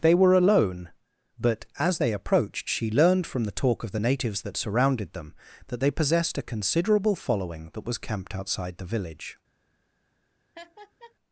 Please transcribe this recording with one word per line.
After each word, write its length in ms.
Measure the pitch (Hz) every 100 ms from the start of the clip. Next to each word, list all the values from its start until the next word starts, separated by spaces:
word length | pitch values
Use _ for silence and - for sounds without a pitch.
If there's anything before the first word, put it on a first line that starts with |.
They 140 | 160
were 180 | 175 185
alone, 580 | 185 180 202 101 90 87 - _ _ _ -
but 260 | 117 113 - -
as 220 | 160 170
they 160 | 139
approached 560 | 104 - 185 101 - -
she 200 | - 110
learned 380 | 113 170 185 175
from 160 | 131
the 140 | 107 -
talk 260 | 131 117
of 80 | 107
the 80 | 104
natives 460 | 117 135 117 101
that 160 | 104 -
surrounded 560 | 110 107 135 123 92
them 200 | 90 78 - - - -
that 120 | 123
they 100 | 139
possessed 480 | - 143 165 165 -
a 120 | -
considerable 680 | 110 - 165 185 214 202 196
following 540 | - 107 90 80 80
that 120 | 110 110
was 120 | 120
camped 380 | - 104 90 98
outside 420 | 98 - 92 87
the 80 | 87
village. 520 | 110 87 78 - - _ _ _ _ _ _ _ _ _ _ _ 330 339 427 403 _ 466 _ _